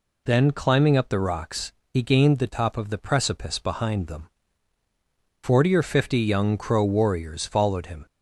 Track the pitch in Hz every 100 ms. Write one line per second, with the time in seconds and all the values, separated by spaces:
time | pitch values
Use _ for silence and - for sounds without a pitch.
0 | _ _ - 120 143 - - 131 151 139
1 | - 98 95 85 - - - _ _ 131
2 | 117 135 143 139 123 - 113 - 104 101
3 | - 139 - 101 92 - - - 113 104
4 | 82 78 78 _ _ _ _ _ _ _
5 | _ _ _ _ - 127 170 180 - 143
6 | - 127 107 98 104 104 - 113 101 101
7 | 110 87 80 78 - 107 104 95 - 80
8 | 73 _